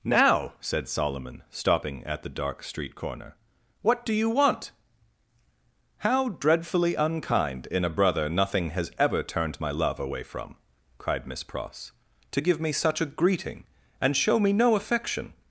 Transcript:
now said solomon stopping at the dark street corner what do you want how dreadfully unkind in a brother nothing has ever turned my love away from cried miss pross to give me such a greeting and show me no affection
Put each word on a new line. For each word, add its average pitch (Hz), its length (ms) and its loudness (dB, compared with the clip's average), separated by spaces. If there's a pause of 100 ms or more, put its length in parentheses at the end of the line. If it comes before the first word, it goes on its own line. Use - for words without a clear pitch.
now 120 560 2
said 71 300 -4
solomon 69 600 -4
stopping 80 540 0
at 76 180 -6
the - 60 -6
dark 71 340 -6
street 71 320 -8
corner 58 400 -8 (460)
what 233 240 2
do 220 80 0
you 220 160 2
want 254 420 0 (1300)
how 254 300 2
dreadfully 165 680 2
unkind 107 720 0
in 90 180 0
a 87 40 0
brother 80 380 2
nothing 87 440 0
has 85 260 -2
ever 113 240 2
turned 80 400 -4
my 76 80 -2
love 73 300 0
away 67 240 -4
from 57 320 -10 (420)
cried 69 300 -4
miss 65 160 -8
pross - 480 -10 (400)
to 156 100 0
give 160 180 0
me 156 120 -2
such 156 300 0
a 165 40 2
greeting 170 600 0 (340)
and 139 180 0
show 226 220 2
me 202 120 4
no 226 240 4
affection - 580 -4 (160)